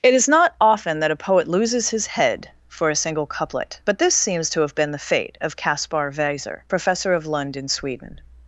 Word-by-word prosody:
It 255 0 +7
is 260 -1 +5
not 330 +3 +5
often 215 -8 +3
that 155 0 +2
a - - -1
poet 190 +4 +1
loses 225 +7 +1
his 220 -2 -2
head - - -1 0.2
for 160 - -1
a 155 - -1
single 155 -1 -1
couplet, 160 +1 -6
but 205 +5 0
this 360 +2 +4
seems 175 - +2
to 160 - 0
have 145 -2 -1
been 150 -1 -1
the - - -6
fate - - -2
of - - -5
Caspar 145 -1 -2
Weiser, 145 -1 -4
Professor 185 0 0
of 165 -3 -1
Lund 140 -2 -4
in 135 0 -9
Sweden. 130 - -5
160 Hz, 210 wpm, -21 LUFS, 150-215 Hz, 0.2 s, It